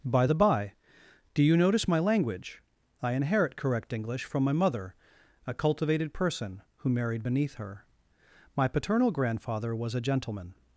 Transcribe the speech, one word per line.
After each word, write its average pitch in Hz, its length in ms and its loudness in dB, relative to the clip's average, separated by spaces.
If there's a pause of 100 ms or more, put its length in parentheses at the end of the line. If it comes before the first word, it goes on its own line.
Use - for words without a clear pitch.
By 127 220 2
the 135 100 4
by, 156 380 2 (640)
do 147 100 4
you 160 140 6
notice 190 280 4
my 165 140 2
language? 165 640 -2 (400)
I 123 100 -2
inherit 147 460 0
correct 123 340 -2
English 117 320 -6
from 135 200 -2
my 139 100 2
mother 123 400 0 (520)
a 127 60 -6
cultivated 156 640 0
person, 107 480 -4 (160)
who 135 120 -2
married 117 360 0
beneath 135 320 -2
her. 101 280 -12 (720)
My 131 120 2
paternal 226 420 0
grandfather 117 680 -2
was 117 200 -4
a 123 60 -2
gentleman. 110 520 -4 (220)